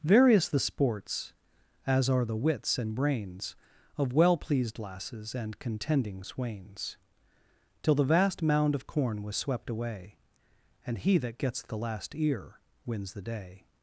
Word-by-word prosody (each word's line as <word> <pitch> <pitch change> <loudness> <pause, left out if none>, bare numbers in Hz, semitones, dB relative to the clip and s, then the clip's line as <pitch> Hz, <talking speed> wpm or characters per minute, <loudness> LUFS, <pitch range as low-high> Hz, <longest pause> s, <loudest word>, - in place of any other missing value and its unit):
Various 215 +2 +8
the 140 - +2
sports, 120 -7 -1 0.5
as 130 -1 +3
are 130 -2 +3
the 110 -1 -3
wits 145 +3 +1
and 110 -2 -3
brains 115 -9 -2 0.4
Of 135 -4 0
well 175 +4 +7
pleased 125 -8 -1
lasses 110 +3 -8
and 110 -3 -5
contending 110 -4 -1
swains; 100 -3 -7 0.9
Till 150 - +5
the 145 - +4
vast 180 +6 +4
mound 150 -2 +3
of 135 - -6
corn 120 -9 -1
was 105 0 -6
swept 130 -4 -2
away, 110 -4 -6 0.7
And 120 -2 -2
he 190 0 +4
that 120 -5 -4
gets 130 -2 -2
the 110 - -7
last 110 -2 -5
ear 150 -8 -2 0.3
wins 100 -5 -5
the 100 - -9
day. 95 -3 -9
120 Hz, 150 wpm, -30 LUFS, 110-145 Hz, 0.9 s, Various